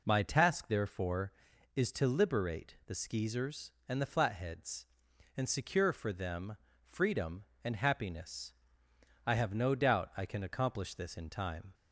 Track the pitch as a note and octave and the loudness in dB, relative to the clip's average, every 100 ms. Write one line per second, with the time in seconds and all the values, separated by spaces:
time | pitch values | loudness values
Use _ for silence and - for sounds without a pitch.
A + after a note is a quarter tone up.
0 | - G#2+ G2 D3+ F3 - - G#2 G2+ - | 4 2 4 6 6 4 0 2 2 -2
1 | F#2 F2+ F#2+ _ _ _ _ - A#2+ - | 0 0 -2 _ _ _ _ -2 0 2
2 | C3 C#3 G3 A2+ F2+ D#2+ - - - F#2+ | 2 4 4 2 0 -2 -8 -20 -10 -8
3 | - A2+ G#2+ A#2+ C3+ D#3 - _ - C3 | -4 -2 -2 -2 -4 -6 -16 _ -6 -4
4 | C#3 - C3+ F2+ F2 E2+ - - - _ | -2 0 0 -2 -8 -8 -10 -12 -14 _
5 | _ _ - - C3 - - F#3+ G3 - | _ _ -14 -6 -4 -4 0 2 2 0
6 | A2 F#2 F#2 F2 F#2+ G#2+ _ _ _ - | -6 -4 -4 -4 -6 -10 _ _ _ 0
7 | G3 D3+ E2 F2+ - _ A#2+ A2 C#3 C#3 | 0 2 -2 -4 -12 _ -4 0 0 0
8 | G2 D#2+ - - - _ _ _ _ _ | -4 -6 -10 -12 -12 _ _ _ _ _
9 | _ _ - A2+ A2 G#2 B2+ C3+ C3+ G#2 | _ _ 0 2 2 2 0 4 4 4
10 | - - F#2+ G#2 F#2+ - C3 G#2+ F2+ - | 2 -6 -6 -4 -4 -2 -2 -2 -6 -6
11 | F2 - D#2+ - F#2 E2 F#2+ - _ | -8 -8 -8 -6 -6 -6 -12 -20 _